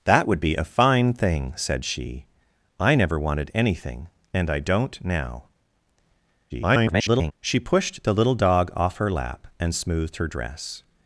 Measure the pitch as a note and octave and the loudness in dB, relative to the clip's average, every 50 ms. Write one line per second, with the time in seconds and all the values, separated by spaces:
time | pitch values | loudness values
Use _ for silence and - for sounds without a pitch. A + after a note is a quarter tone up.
0 | _ - G2+ D3 E3+ A2+ G2+ D#2+ E2 D#2 D#2 - D#2+ - - - B2 C3+ C3 B2 | _ 4 4 4 4 2 0 2 2 0 0 0 -2 -2 2 4 4 4 4 4
1 | B2 B2 A#2+ - A2+ F#2+ E2 D2 C2+ C2 - - - - D2+ C2 B1+ - - - | 4 2 2 2 0 0 0 0 -4 -6 -6 -8 -4 -4 -4 -4 -4 -6 -8 -8
2 | B1 A#1+ B1 C2+ - _ _ _ _ _ _ _ _ _ _ - F#2 A#2+ D#3 C3+ | -8 -8 -10 -12 -14 _ _ _ _ _ _ _ _ _ _ -2 2 2 4 4
3 | F#2+ D#2 E2 D2+ D2 D#2 D2 D2+ D2 - - G#2+ A#2+ A2+ E2+ - - C#2+ A#1+ A#1+ | 2 2 0 -2 0 -2 -2 -2 -4 -2 -2 0 2 2 0 -2 -6 -10 -10 -10
4 | D#2+ - _ _ _ _ - F#2 F2 D#2+ D2+ D2 D2 F2 F#2 G#2 B2+ C3 - - | -14 -16 _ _ _ _ -4 -2 -2 0 -2 -4 0 0 2 2 0 -2 -6 -8
5 | - F2+ F2+ D#2+ C2+ A#1+ B1 B1 - _ _ _ _ _ _ _ _ _ _ _ | -4 -4 -2 -2 -4 -6 -10 -14 -16 _ _ _ _ _ _ _ _ _ _ _
6 | _ _ _ _ _ _ _ _ _ _ - A#1+ - F2+ B2 A#2 A2+ A2 - G#2 | _ _ _ _ _ _ _ _ _ _ -8 -4 0 2 4 4 4 4 2 0
7 | - A2 A#2 B2+ - D3+ - _ - - - B2 - - - F#3 F#3+ - - - | 2 2 2 2 2 -2 -6 _ -6 -2 -2 -2 0 2 0 0 0 -2 -10 -4
8 | - A2 G2+ G2+ A2+ B2 C3 G#2+ G#2 F#2 F#2 F2+ F2+ - - - F2 F#2 - - | -2 0 2 2 2 2 2 2 4 4 4 4 2 0 -2 -2 -2 -2 -2 -4
9 | G#2+ G#2 F2+ D2 B1+ A#1+ - - - - _ _ E2 E2+ E2+ - - F#2 E2 D#2+ | -4 -2 -2 -4 -4 -6 -10 -12 -16 -20 _ _ -4 -2 -2 -4 -4 -2 -2 -2
10 | D#2+ D#2 - - F2 D#2 - C2+ A#1 A#1 C#2+ D2+ - - - - _ _ _ _ | -2 -4 -4 -6 -6 -6 -4 -6 -8 -8 -10 -12 -14 -14 -14 -16 _ _ _ _
11 | _ | _